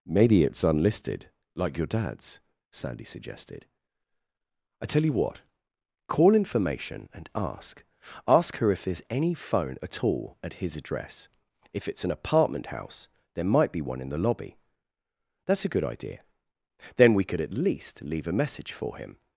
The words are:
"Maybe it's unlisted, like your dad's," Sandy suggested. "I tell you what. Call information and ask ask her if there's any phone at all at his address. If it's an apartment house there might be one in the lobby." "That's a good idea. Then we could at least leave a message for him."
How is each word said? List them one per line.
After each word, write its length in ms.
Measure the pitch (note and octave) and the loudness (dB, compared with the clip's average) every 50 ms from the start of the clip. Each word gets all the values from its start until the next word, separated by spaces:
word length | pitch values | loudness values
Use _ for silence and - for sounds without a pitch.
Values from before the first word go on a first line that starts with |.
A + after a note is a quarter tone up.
| _ | _
"Maybe 380 | - D#2+ G2 A2+ A#2+ G#2+ F2+ D2 | 0 6 6 8 8 8 6 6
it's 200 | - - - - | 6 4 2 4
unlisted, 640 | E2 D#2 D2+ D#2+ G#2 A2 - - - G1+ G1+ - - _ _ _ _ _ | 4 4 4 4 2 2 0 -4 -6 -8 -8 -10 -20 _ _ _ _ _
like 220 | D#2+ F2+ E2 C#2 | -4 -4 -4 -2
your 100 | D#2+ D#2+ | -4 -4
dad's," 520 | C#2+ - A2+ G#2+ C#2 G1+ - - - - - _ _ _ _ _ _ | -2 -2 -4 -4 -4 -6 -8 -8 -8 -8 -8 _ _ _ _ _ _
Sandy 320 | - - - C2+ A#1+ - - | -8 -8 -6 -6 -8 -8 -10
suggested. 640 | - - - - - G#1 - - - - G1+ - _ _ _ _ _ _ _ _ _ _ _ _ _ _ _ _ _ _ _ _ _ _ _ | -10 -10 -10 -10 -12 -12 -12 -12 -12 -14 -16 -18 _ _ _ _ _ _ _ _ _ _ _ _ _ _ _ _ _ _ _ _ _ _ _
"I 60 | - | -8
tell 180 | - - D3+ D#3 | 0 2 2 2
you 80 | D#3+ | 2
what. 300 | C3 G2+ C#2+ - - - _ _ _ _ _ _ _ _ _ _ _ _ _ | 2 2 0 0 -4 -10 _ _ _ _ _ _ _ _ _ _ _ _ _
Call 260 | - - - E3 F#3+ A3 | -4 2 6 6 8 8
information 760 | G#3+ G3 - - A2+ F#2+ D#2 C2+ - - - - G#1 G1+ - | 6 2 2 0 0 0 0 -2 -4 -6 -10 -10 -12 -12 -14
and 180 | - F2+ D#2+ - _ | -16 -16 -16 -8 _
ask 480 | G#2 G2+ C#2 - - - - - - - _ _ _ - - - - _ | -4 -4 -4 -6 -8 -10 -12 -12 -12 -18 _ _ _ -20 -20 -20 -8 _
ask 300 | - B2+ E3 E3+ - - | 6 6 6 6 2 -2
her 140 | - B2+ G#2+ | 2 2 2
if 140 | F#2+ - - | 2 2 -2
there's 160 | F#2+ F2 - - _ | -4 -4 -4 -4 _
any 240 | A2+ C3 D#3 F3 E3+ | -2 0 0 0 -2
phone 440 | - - - - G2 D#2 C2 C2 - | -4 -4 0 0 0 0 -2 -6 -8
at 200 | - - - - | -8 -8 -6 -2
all 360 | - A2+ D#2+ A#1+ G#1+ - - _ | 0 0 0 0 -4 -10 -12 _
at 220 | - E2+ - - F#2+ | -12 -12 -8 -6 -6
his 140 | E2+ D2+ | -6 -6
address. 500 | D#2 - - - A1+ G1+ - - - - - _ _ _ _ _ _ _ _ - | -6 -6 -6 -6 -6 -6 -10 -12 -12 -12 -14 _ _ _ _ _ _ _ _ -8
If 120 | G2+ - | -6 -6
it's 180 | E2 - - - | -6 -6 -2 -2
an 60 | F2+ | -2
apartment 560 | D#2+ - - - D3+ D#3+ D3+ - C#2 C#2+ - | -2 -4 -2 2 4 4 4 2 -2 -8 -8
house 420 | - C2+ A1 G1+ - - - - _ _ _ _ _ _ | -8 -10 -10 -10 -10 -12 -14 -14 _ _ _ _ _ _
there 240 | E2+ E2+ F#2+ A2+ | -2 0 2 4
might 140 | D3 D#3 - | 4 4 2
be 100 | - E2+ | 0 -6
one 200 | D2 B1+ B1+ C2 | -4 -4 -6 -6
in 80 | C2 C2+ | -6 -6
the 100 | C#2+ D#2 | -2 0
lobby." 380 | F#2 A#2 A#2 - - G1+ - _ _ _ _ _ _ _ _ _ _ _ _ _ _ _ _ _ _ | 0 0 -2 -2 -8 -14 -14 _ _ _ _ _ _ _ _ _ _ _ _ _ _ _ _ _ _
"That's 200 | - G3 - - | -2 -2 0 -2
a 80 | F3+ - | -2 -2
good 100 | F#2 D2+ | -2 -2
idea. 380 | B1 A#1 - - G1+ G1+ - _ _ _ _ _ _ _ _ _ _ _ _ - - - | -2 -6 -8 -10 -10 -10 -12 _ _ _ _ _ _ _ _ _ _ _ _ -20 -10 6
Then 200 | - B2 A#2 A2 | 8 8 8 8
we 80 | G2 F#2 | 6 2
could 180 | - F2+ D#2+ | 0 -2 -4
at 240 | D#2 - F2 A#2+ F3 | -2 -2 -2 -2 -2
least 380 | G3 - - - - - - - | -2 -2 -2 -6 -10 -10 -10 -6
leave 240 | C#2+ D#2+ D#2+ C#2+ | -4 -4 -4 -2
a 120 | E2 F2 A2 | -2 0 0
message 340 | D3 C#3+ - - - - - | 0 -2 -4 -8 -8 -12 -8
for 240 | - - A#1 - | -6 -8 -8 -6
him." 200 | - A1+ G1+ G1+ _ _ _ _ | -8 -14 -14 -16 _ _ _ _